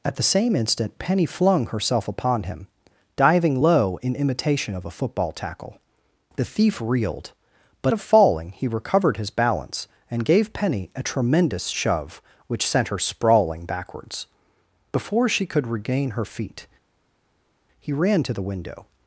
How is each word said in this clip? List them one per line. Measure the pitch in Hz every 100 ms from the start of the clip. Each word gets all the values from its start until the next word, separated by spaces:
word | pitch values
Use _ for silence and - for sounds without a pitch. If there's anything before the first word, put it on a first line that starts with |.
At | 131
the | -
same | - 190 240
instant | 165 113 - 110 _
Penny | - 196
flung | 165 - 185 185 165
herself | 107 - 117 104
upon | 98 127 120
him, | 82 76 92 _ _ _ _
diving | - 135 175 165 127
low | 156 160 98 90
in | 127
imitation | 127 143 127 156 147 -
of | 92
a | 87
football | - 123 - 85
tackle. | - 85 78 - - _ _ _ _ _
The | -
thief | 127 - 220 -
reeled, | 113 127 101 71 - _ _ _ _ _
but | 131
of | 214
falling | - 220 175 80 85
he | - 127
recovered | 110 - 196 190 95
his | 107
balance | - 117 87 60 - - _ _
and | 120
gave | 110 185 214
Penny | - 202 110 90
a | -
tremendous | - 139 120 156 156 92 -
shove | - 113 85 73 - _ _ _
which | 117 -
sent | 135 113
her | 98
sprawling | - - 113 113 85 80
backwards. | 85 90 90 - - - - _ _ _ _ _ _
Before | 127 - 214 240
she | - 190
could | 156 123
regain | 113 104 131 139
her | 107
feet, | 104 - 110 - - _ _ _ _ _ _ _ _ _ _ _
he | -
ran | 143 185 196
to | 131
the | 107
window. | 95 98 82 - - _